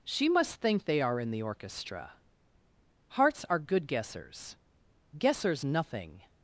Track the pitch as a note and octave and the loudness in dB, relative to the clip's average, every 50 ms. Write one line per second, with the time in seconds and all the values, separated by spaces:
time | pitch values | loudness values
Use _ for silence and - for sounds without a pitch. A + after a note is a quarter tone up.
0 | _ - - - C4+ D#4+ F4 F4 D#4 - - - - A3 G#3+ F#3+ - - D3+ D3 | _ -8 -4 0 2 4 4 4 4 2 -2 -2 0 2 2 2 2 2 2 2
1 | C3+ B2 B2 A#2+ A#2+ A#2 A2+ A2 A2 A2 G#2+ _ - G2 - - - - G2 E2+ | 2 2 0 0 -2 -2 -2 -2 -4 -4 -6 _ -10 -12 -10 -10 -10 -10 -10 -10
2 | - - - _ _ _ _ _ _ _ _ _ _ _ _ _ _ _ _ _ | -10 -12 -16 _ _ _ _ _ _ _ _ _ _ _ _ _ _ _ _ _
3 | _ _ - B3 C4+ D4+ C#4+ - - - F3+ E3 D3+ - F#3+ F#3 D3+ - C#3 A#2 | _ _ 4 6 6 6 4 0 -2 0 0 -2 0 0 0 0 2 0 -2 -2
4 | G#2+ - - F2 C#2 C2 - - - - - _ _ _ _ _ _ _ _ _ | -2 -4 -10 -12 -12 -14 -16 -16 -16 -16 -18 _ _ _ _ _ _ _ _ _
5 | _ _ - D3+ - C4+ C#4+ - - F#3+ D#3+ C3+ - C#3 D3 E3 D#3 - - G#2+ | _ _ -6 0 2 2 2 2 0 0 0 0 -2 0 0 0 -2 -2 -8 -10
6 | F2 D#2+ D2+ F#2+ - _ _ _ | -10 -10 -16 -20 -20 _ _ _